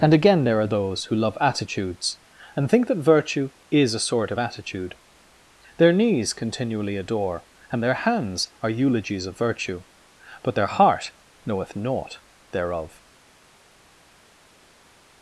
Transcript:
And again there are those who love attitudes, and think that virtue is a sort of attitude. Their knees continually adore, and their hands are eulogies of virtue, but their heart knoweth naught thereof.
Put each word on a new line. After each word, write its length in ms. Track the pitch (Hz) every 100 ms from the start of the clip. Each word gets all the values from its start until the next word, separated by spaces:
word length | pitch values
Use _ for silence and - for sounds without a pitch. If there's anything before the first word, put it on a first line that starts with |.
And 140 | 156
again 300 | 156 202 185
there 140 | 123 110
are 80 | 107
those 380 | 110 95 92
who 100 | -
love 220 | 110 110 -
attitudes, 760 | 143 - 107 - 95 90 - - _ - -
and 160 | - 139
think 160 | 240 233
that 100 | 214
virtue 540 | 147 156 147 147 135 _ _
is 240 | 151 131
a 60 | 110
sort 320 | - 120 104
of 80 | 104
attitude. 580 | 117 - - 98 90 - _ _ _ _ _ _ - -
Their 160 | 165
knees 400 | 180 233 151 98
continually 640 | - 117 - 117 110 104 98
adore, 480 | 92 110 98 85 - _ -
and 140 | 123
their 100 | 120
hands 560 | 127 226 233 104 92 - _
are 80 | 113
eulogies 560 | 113 135 117 101 98 92
of 120 | 87
virtue, 460 | 117 107 - 90 - _ _ _ - -
but 140 | - -
their 120 | 202
heart 440 | - 196 104 - - _ _ -
knoweth 300 | 98 92 101
naught 440 | 117 120 - - _ _ _
thereof. 500 | 95 87 85 80 - _ _ _ _ _ _ _ _ _ _ _ _ _ _ _ _ _ _ _ _ _ _